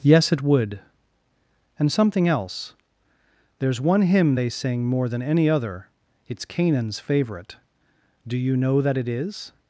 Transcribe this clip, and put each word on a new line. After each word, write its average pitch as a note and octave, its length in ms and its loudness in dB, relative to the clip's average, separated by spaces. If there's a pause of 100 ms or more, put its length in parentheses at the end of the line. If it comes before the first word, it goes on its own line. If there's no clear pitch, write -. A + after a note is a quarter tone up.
"Yes, D#3 300 6
it C#3+ 100 0
would. A#2+ 380 0 (960)
And D3 140 0
something G3+ 360 2
else: A#2 460 -4 (840)
there's C3 200 -2
one F3 220 2
hymn F3 340 4
they B2+ 160 0
sing A#2+ 360 -4
more B2+ 240 0
than A#2+ 120 -4
any D#3 280 2
other; A2+ 380 -2 (400)
it's - 180 -10
Canaan's C3 540 -2
favorite. A2+ 580 -4 (720)
Do B2 100 -4
you C3 180 -2
know C3 260 2
that C3+ 160 0
it A#2+ 100 -4
is?" C#3 460 -8 (160)